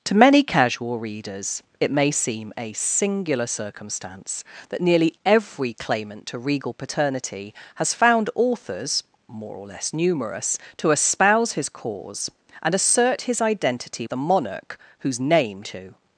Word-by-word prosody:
To 205 - 0
many 270 +6 +10
casual 120 - +1
readers 105 -3 -7 0.2
it - - +1
may 140 0 +3
seem 110 -7 -2
a 115 -3 -8
singular 185 - 0
circumstance 105 -4 -7 0.3
that - - -6
nearly 170 -2 +3
every 190 - +2
claimant 105 -1 -6
to 125 - -7
regal 135 -1 -3
paternity 130 -8 -4 0.2
has 160 -1 +1
found 230 -2 +4
authors, 240 -1 -1 0.2
more 110 -1 -13
or 100 +1 -14
less 100 - -6
numerous, 170 +1 -1 0.2
to - - 0
espouse 205 +9 +5
his 150 -10 -3
cause, - - -7 0.3
and 160 +3 +1
assert 240 +6 +4
his 245 -2 -2
identity 130 - -2
the - - -6
monarch 180 +8 -1 0.2
whose 130 -3 -3
name 120 -9 +2
to. 95 -3 -13
135 Hz, 135 wpm, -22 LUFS, -, 0.3 s, many